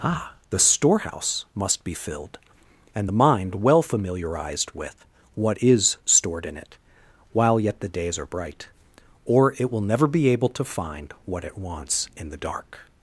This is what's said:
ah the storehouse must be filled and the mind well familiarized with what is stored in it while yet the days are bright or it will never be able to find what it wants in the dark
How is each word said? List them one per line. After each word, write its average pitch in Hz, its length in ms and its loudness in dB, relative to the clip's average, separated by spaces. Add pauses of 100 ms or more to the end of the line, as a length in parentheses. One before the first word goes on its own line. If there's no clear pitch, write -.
ah 165 300 -4 (160)
the 98 100 -2
storehouse - 840 2 (100)
must 98 280 -2
be 90 100 -6
filled 76 440 -10 (560)
and 101 160 -4
the 92 60 -2
mind 104 440 4
well 139 260 4
familiarized 82 880 -4
with - 320 -12 (300)
what 107 280 -2
is 120 420 6
stored 82 420 2
in 76 100 -10
it - 200 -18 (560)
while 113 280 4
yet 104 200 -2
the 101 80 -6
days 85 300 -4
are 71 80 -10
bright - 420 -10 (560)
or 131 340 4
it 127 120 -2
will 113 100 -2
never 113 260 2
be 143 220 2
able 123 200 2
to - 160 -4
find 73 480 -8 (120)
what 87 200 -6
it 76 140 -12
wants 82 580 -6
in 76 140 -12
the 73 60 -12
dark - 520 -10 (140)